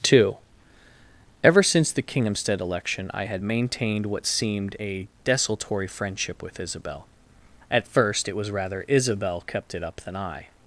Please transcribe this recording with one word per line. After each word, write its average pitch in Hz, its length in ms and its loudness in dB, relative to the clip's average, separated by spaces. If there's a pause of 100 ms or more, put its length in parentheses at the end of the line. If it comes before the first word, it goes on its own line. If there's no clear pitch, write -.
Two 104 320 8 (1080)
Ever 175 180 8
since 165 300 4
the 139 100 -2
Kinghamstead 107 580 -2
election 90 540 -4
I 101 120 -4
had 98 200 -4
maintained 110 640 -2
what 101 200 -4
seemed 101 540 -2
a 98 260 -6 (180)
desultory 107 640 0
friendship - 540 -6
with 90 180 -12
Isabel. - 480 -10 (600)
At 120 240 0
first 107 340 2
it 95 80 -6
was 104 160 -4
rather 95 360 -4
Isabel 104 600 2
kept - 260 -8
it 85 100 -6
up 82 200 -10
than 92 120 -10
I. 90 320 -8 (180)